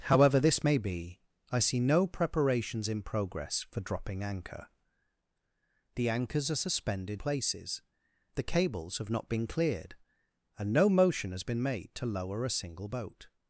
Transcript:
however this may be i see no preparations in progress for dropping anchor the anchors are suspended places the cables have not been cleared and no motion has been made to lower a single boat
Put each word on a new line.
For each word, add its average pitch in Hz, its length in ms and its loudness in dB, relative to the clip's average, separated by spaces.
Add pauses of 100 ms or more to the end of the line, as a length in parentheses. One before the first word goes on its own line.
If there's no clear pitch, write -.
however 139 340 6
this 151 240 4
may 147 140 4
be 90 420 -4 (320)
i 123 80 2
see 123 200 2
no 151 280 4
preparations 127 840 0
in 107 140 -2
progress 92 680 -4
for - 120 -4
dropping 95 420 -4
anchor - 460 -8 (1300)
the 120 140 0
anchors 127 400 0
are 156 140 -2
suspended 101 580 -4
places 101 680 -4 (540)
the 123 80 -2
cables 107 560 0
have 104 120 -6
not 113 180 -2
been 113 180 0
cleared 135 480 -2 (640)
and 104 140 0
no 165 160 6
motion 185 420 4
has 92 140 -8
been 120 180 -2
made 127 320 -4
to - 120 -4
lower 101 380 -2
a 127 60 -2
single 92 380 -6
boat 110 420 -10 (180)